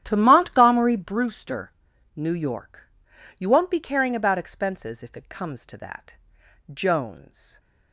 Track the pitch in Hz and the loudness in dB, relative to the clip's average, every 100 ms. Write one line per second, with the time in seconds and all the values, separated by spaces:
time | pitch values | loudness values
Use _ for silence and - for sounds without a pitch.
0 | - 208 220 311 349 - 240 240 240 233 | -2 2 8 6 6 6 6 6 0 -2
1 | 170 202 240 - - 117 98 _ _ _ | -4 -4 -4 -6 -10 -10 -10 _ _ _
2 | _ - 156 170 147 110 - - _ _ | _ -8 -4 -4 -4 -6 -12 -20 _ _
3 | _ - - _ 185 277 359 339 - 277 | _ -20 -20 _ 2 2 2 -4 -2 -2
4 | 262 233 202 185 - - 196 190 113 117 | 0 0 0 0 -4 -6 -6 -6 -12 -12
5 | 120 - - - 170 127 - 95 92 - | -14 -18 -18 -12 -10 -10 -14 -16 -16 -16
6 | - - _ _ _ _ - 143 185 160 | -20 -20 _ _ _ _ -20 -4 0 0
7 | 117 76 - - - - _ _ _ | -2 -14 -20 -20 -20 -20 _ _ _